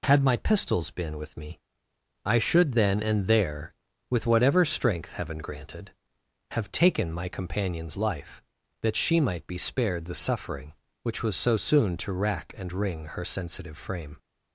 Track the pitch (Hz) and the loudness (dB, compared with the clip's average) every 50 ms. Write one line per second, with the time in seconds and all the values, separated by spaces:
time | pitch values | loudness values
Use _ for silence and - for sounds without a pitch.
0 | - - 139 143 135 135 123 113 _ - 214 202 - - 110 87 82 - - - | 4 4 4 4 4 2 0 0 _ 2 2 2 4 2 0 0 0 -2 -4 -4
1 | 85 78 78 76 76 - - - 76 76 78 _ _ _ _ _ _ _ _ _ | -6 -4 -4 -6 -8 -8 -8 -10 -10 -10 -12 _ _ _ _ _ _ _ _ _
2 | _ _ _ _ _ 98 113 117 - - - 170 180 147 113 113 104 98 98 104 | _ _ _ _ _ 0 2 2 2 4 4 4 4 4 4 2 4 4 2 2
3 | 110 110 110 104 95 92 113 113 92 78 76 73 71 - _ _ _ _ _ _ | 2 2 0 2 4 4 4 4 4 0 -2 -6 -10 -10 _ _ _ _ _ _
4 | _ _ 123 117 - 117 117 113 120 135 151 180 175 - - - - 120 92 85 | _ _ -2 0 4 4 4 6 4 4 4 4 2 2 2 2 2 0 0 0
5 | - - - - 85 76 80 78 78 - 76 73 73 - - 85 98 - _ _ | -6 -8 -6 -6 -4 -4 -4 -6 -6 -8 -8 -10 -10 -12 -12 -12 -14 -14 _ _
6 | _ _ _ _ _ _ _ _ _ _ - 117 107 - - - 165 185 - - | _ _ _ _ _ _ _ _ _ _ -4 -4 -4 -2 2 4 4 4 4 2
7 | 95 80 82 87 90 90 - - 92 - - 104 98 92 87 82 82 80 - 98 | -2 -2 -4 -4 -6 -6 -4 -6 -6 -4 -2 -2 -2 -2 -2 -4 -6 -6 -4 -2
8 | 107 107 85 - - - - - _ _ _ _ _ _ _ _ - 113 - - | -2 -2 -2 -4 -10 -16 -20 -20 _ _ _ _ _ _ _ _ -2 -2 0 0
9 | - - 165 170 151 107 87 85 - - 90 87 - - - - 120 101 90 85 | 0 2 2 2 2 2 0 -4 -6 -6 -2 -2 -2 0 0 0 0 0 -2 -4
10 | 82 82 87 - - - 123 - - - 78 69 67 76 - _ _ _ _ _ | -4 -2 -2 0 0 0 -2 -2 -4 -8 -8 -8 -8 -14 -18 _ _ _ _ _
11 | _ 120 - - - 113 98 - - 127 117 107 - - 151 147 117 95 87 - | _ -4 -2 -2 -2 0 2 2 4 4 4 4 4 6 6 6 4 2 0 -2
12 | - - 92 90 101 107 104 - - - - - 95 90 87 95 104 98 85 80 | -4 -4 -2 -2 0 -2 -2 -4 -8 -12 -12 -10 -8 -6 -4 -2 -2 -2 -4 -6
13 | 78 78 - 87 - - - 98 87 85 - - 82 78 76 - - - 95 87 | -8 -10 -8 -6 -4 -4 -4 -4 -4 -4 -6 -6 -6 -10 -12 -12 -8 -6 -6 -6
14 | 78 73 76 - _ _ _ _ _ _ | -6 -10 -12 -16 _ _ _ _ _ _